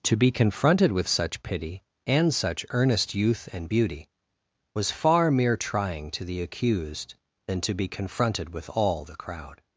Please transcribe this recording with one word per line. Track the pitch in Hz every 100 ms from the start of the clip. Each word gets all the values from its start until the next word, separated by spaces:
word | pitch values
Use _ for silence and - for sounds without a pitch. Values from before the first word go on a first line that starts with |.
To | - 110
be | 127
confronted | - 110 - 147 185 180
with | 92 87
such | - 85 -
pity, | - 90 80 92 _ _ -
and | 139 170
such | - 90 82 -
earnest | 123 131 110 -
youth | 101 107 110 -
and | 92 85
beauty, | 110 110 78 - _ _ _ _ _ _
was | 107 101
far | - 160 170 165
mere | 131 123 117
trying | - 104 98 78 76
to | -
the | 90 90
accused | 87 - 120 101 76 76 - - _ _ -
than | 92
to | -
be | 98 95
confronted | - 95 - 120 101 78
with | 82 -
all | 110 101 80
the | 76 78
crowd. | - 85 78 - _